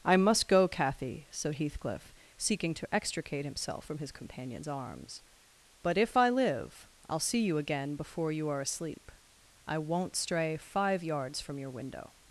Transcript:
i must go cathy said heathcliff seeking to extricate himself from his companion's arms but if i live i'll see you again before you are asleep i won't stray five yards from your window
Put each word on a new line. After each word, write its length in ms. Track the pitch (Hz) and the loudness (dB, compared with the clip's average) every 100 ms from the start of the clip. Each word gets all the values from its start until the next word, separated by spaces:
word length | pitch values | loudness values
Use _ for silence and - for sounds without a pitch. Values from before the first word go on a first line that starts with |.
i 140 | - 185 | 8 8
must 300 | 190 220 - | 8 6 8
go 200 | 190 180 | 8 8
cathy 600 | - 139 - 131 - 143 | 4 0 0 -6 -8 -10
said 260 | - 151 | -6 -4
heathcliff 580 | 143 151 - 135 90 - - - - | -2 -2 -2 -6 -6 -10 -20 -20 -6
seeking 360 | - 208 165 | -2 0 0
to 180 | 156 - | -4 -2
extricate 520 | 208 - - - 143 | -2 0 -6 -4 -4
himself 400 | 143 143 - - | -4 -6 -6 -8
from 160 | - 151 | -8 -8
his 140 | 147 | -8
companion's 560 | - - - 127 - 147 | -10 -14 -10 -10 -8 -6
arms 540 | 139 123 65 - - - - - - - - | -6 -8 -10 -14 -16 -18 -20 -20 -20 -20 -4
but 160 | 175 175 | 0 2
if 200 | 226 254 | 4 6
i 120 | 247 | 4
live 600 | 247 240 131 - - - - - | 4 2 0 -6 -12 -20 -20 -6
i'll 100 | 160 | -2
see 220 | - 240 | 0 2
you 160 | 214 151 | 2 2
again 380 | 147 143 139 147 | 0 -2 -2 -6
before 360 | 156 - 160 | -6 -2 -2
you 160 | 156 151 | 0 -2
are 120 | 139 | -2
asleep 500 | 139 - 123 - - - - - - - - | -4 -4 -6 -8 -14 -20 -20 -20 -20 -16 -4
i 120 | 160 | -4
won't 380 | 156 175 185 - | 0 0 0 -2
stray 400 | - 170 160 160 | 0 0 0 -2
five 460 | - 196 196 190 | -2 0 2 0
yards 380 | 160 151 131 143 | 0 -2 -2 -6
from 180 | - 139 | -8 -8
your 120 | 135 | -6
window 420 | 127 131 127 - - - | -8 -8 -8 -14 -18 -20